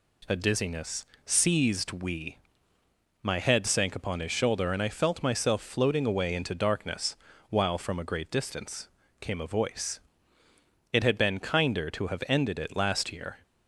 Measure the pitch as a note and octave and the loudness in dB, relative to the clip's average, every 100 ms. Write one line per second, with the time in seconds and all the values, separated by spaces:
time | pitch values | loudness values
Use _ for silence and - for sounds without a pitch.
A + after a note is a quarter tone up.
0 | _ _ - F#2+ G#2 G#2 F#2 E2 D#2+ - | _ _ -2 2 2 2 -2 -4 -6 -10
1 | - - - - F3 E3+ B2+ F#2+ - F2+ | -12 -20 0 2 4 4 4 2 -4 -4
2 | F2+ E2 D#2 - _ _ _ _ _ _ | -4 -4 -8 -14 _ _ _ _ _ _
3 | _ _ G2 F#2 C3 A#2+ G2+ - F#2+ - | _ _ -2 0 4 4 4 0 0 -2
4 | G2+ F2 E2 - B2 G#2 F2+ F#2+ G#2 - | -4 -4 -2 0 2 2 0 0 -2 0
5 | D#3+ F3 C#3 A2+ B2 G#2+ - - C3 D3 | -2 0 -2 0 0 0 -2 0 2 2
6 | C3 G2 F2+ F2 F2 F2+ G#2 G#2 F2+ F2 | 0 2 0 -2 -4 0 2 0 -4 -4
7 | - - - - _ G#2+ F#2+ F2 - F2+ | -6 -6 -20 -20 _ 2 2 0 -2 -4
8 | E2 E2+ D#2+ C3+ - D2 - - - _ | -2 -4 -2 -4 -4 -10 -10 -12 -14 _
9 | _ _ - F2+ E2 G#2 G#2+ - - - | _ _ -6 -6 -2 0 0 -2 -8 -8
10 | _ _ _ _ _ _ _ _ _ A#2 | _ _ _ _ _ _ _ _ _ 2
11 | A#2+ G#2 G#2 F#2+ - D#3 D3+ F#2 D#2 - | 4 4 2 0 0 2 2 0 -4 -4
12 | F#2+ F2+ - C#3 B2+ E2 D#2 F#2+ G2 F#2+ | -4 -4 0 2 2 -2 -4 0 0 0
13 | - - - - _ _ | -4 -8 -12 -14 _ _